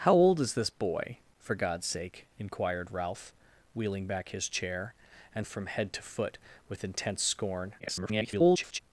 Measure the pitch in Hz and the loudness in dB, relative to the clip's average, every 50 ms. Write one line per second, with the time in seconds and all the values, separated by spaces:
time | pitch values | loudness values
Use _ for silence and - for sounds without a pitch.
0 | - 185 190 175 180 185 185 160 135 - - 123 110 - _ _ 110 92 80 80 | 8 8 8 10 10 8 8 4 0 0 0 -2 -2 -2 _ _ -2 0 0 -2
1 | - - 117 - - - _ _ - - 110 98 104 90 85 87 - - - 87 | -4 -6 -10 -14 -16 -20 _ _ -4 -4 -2 0 0 -2 -2 -2 -4 -6 -4 -4
2 | 87 92 - - - _ _ - 107 98 - - 104 90 90 90 90 92 95 90 | -6 -8 -10 -16 -20 _ _ -10 -10 -8 -4 -2 0 0 0 -2 -4 -6 -4 -4
3 | 87 87 98 - - - - - - - - - _ _ _ 120 110 104 98 98 | -4 -4 -6 -8 -12 -18 -20 -20 -20 -20 -20 -20 _ _ _ -2 -2 -2 -2 -2
4 | 95 95 98 92 92 - - 95 - - - - 95 90 90 90 95 117 - _ | -2 -2 -4 -4 -4 -6 -6 -6 -6 -4 -4 -4 -4 -2 -4 -4 -6 -8 -12 _
5 | - - - - - - - 110 104 - - 113 98 95 - - 107 98 - - | -20 -20 -20 -20 -20 -10 -6 -6 -6 -6 -6 -8 -6 -4 -2 -2 -2 -2 -4 -10
6 | - - - - 104 - - - - - - - _ - 101 - - 95 95 - | -10 -8 -4 -2 -2 -2 -4 -10 -20 -20 -20 -20 _ -10 -8 -6 -6 -6 -6 -4
7 | - 113 95 - - - - - 110 98 92 90 90 98 - - - - - - | -4 -4 -2 0 -2 -2 0 -2 -2 -4 -2 -4 -6 -8 -10 -10 -8 -6 -4 -4
8 | 92 - 107 107 110 - - 101 170 175 180 175 - - - - _ _ | -2 0 0 0 0 0 4 6 8 8 8 6 2 -4 -8 -10 _ _